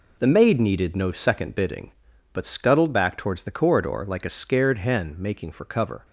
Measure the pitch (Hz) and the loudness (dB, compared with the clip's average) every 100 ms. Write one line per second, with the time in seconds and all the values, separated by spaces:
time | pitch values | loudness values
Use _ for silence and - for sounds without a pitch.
0 | _ _ 127 185 233 143 107 95 90 90 | _ _ 4 6 6 4 2 0 -2 -2
1 | 95 - - - 80 76 95 - - _ | -4 0 0 0 -4 -4 -4 -6 -14 _
2 | _ _ _ - - - 123 143 165 113 | _ _ _ -10 -6 0 4 4 4 2
3 | 90 - 104 90 - - 165 135 - 52 | 0 -2 -6 -6 -8 0 2 2 0 -6
4 | 98 92 90 - - 127 135 113 104 120 | -6 -6 -4 -6 -2 0 2 0 -2 -2
5 | 80 80 98 104 80 - - 117 107 - | -4 -8 -8 -6 -10 -14 -8 -4 -4 -6
6 | _ | _